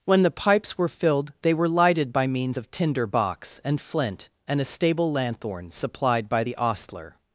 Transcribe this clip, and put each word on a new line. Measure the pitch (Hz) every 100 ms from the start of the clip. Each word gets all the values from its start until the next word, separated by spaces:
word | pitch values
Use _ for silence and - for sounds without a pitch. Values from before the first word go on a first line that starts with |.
When | - 190
the | 180
pipes | - 202 208 - -
were | 175
filled | - 165 143 147 -
they | 165
were | 160 170
lighted | 170 180 165 135
by | 120
means | 131 127 127 127
of | 110
tinder | - 160 131
box | 113 120 98 85 - -
and | 139 143
flint, | - 160 123 95 - _ -
and | 143
a | 135
stable | - 170 160 170
lanthorn | 143 123 113 110 92 87
supplied | - 131 - 131 117 107
by | 117
the | 117 117
ostler. | 117 104 - 90 80 _ _